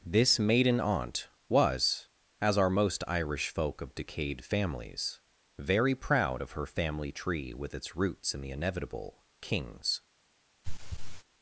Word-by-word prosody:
This 110 +8 +6
maiden 120 +3 +5
aunt 90 - -1 0.2
was, 65 -1 +4 0.3
as 105 -1 +3
are 95 -2 +5
most 100 -1 +2
Irish 80 -4 -1
folk - - -3
of - - -9
decayed 70 -4 -5
families, 95 - -3 0.4
very 105 - +3
proud 65 - +1
of 70 - -7
her - - -5
family 75 -4 -3
tree 70 -10 -4
with 70 +3 -9
its - - -8
roots - - 0
in 70 - -8
the 70 0 -9
inevitable 90 +6 -6 0.2
"kings." - - -1
85 Hz, 130 wpm, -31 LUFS, 70-105 Hz, 0.4 s, This